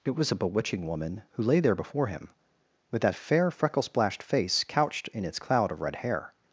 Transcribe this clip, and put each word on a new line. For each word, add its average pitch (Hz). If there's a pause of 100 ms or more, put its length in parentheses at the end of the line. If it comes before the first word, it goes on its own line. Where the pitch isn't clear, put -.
It 135
was 156
a 117
bewitching 98
woman 80 (100)
who 117
lay 131
there 131
before 143
him, 87 (600)
with 117
that 98
fair 170
freckle 147
splashed -
face 101
couched -
in 104
its 78
cloud 110
of 78
red 73
hair. - (200)